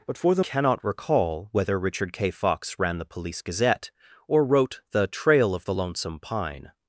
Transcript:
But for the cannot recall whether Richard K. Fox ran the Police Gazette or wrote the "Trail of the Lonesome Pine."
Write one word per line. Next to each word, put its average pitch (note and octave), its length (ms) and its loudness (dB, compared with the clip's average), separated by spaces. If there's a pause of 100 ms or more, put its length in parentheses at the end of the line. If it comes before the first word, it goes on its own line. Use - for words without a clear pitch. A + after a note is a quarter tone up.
But C3+ 120 -6
for F3+ 180 4
the F#3 80 2
cannot C#3 440 0
recall G2+ 680 0
whether G2 280 0
Richard F#2 340 -2
K. G2 180 0
Fox - 480 -2
ran E2+ 200 0
the D#2+ 60 -6
Police E2+ 360 -8
Gazette A2 500 -2 (360)
or D3+ 160 4
wrote C3+ 380 2 (100)
the G2+ 160 2
"Trail B2 480 4
of F2 100 -8
the G2 100 -2
Lonesome F2 460 -4
Pine." D#2+ 520 -8 (160)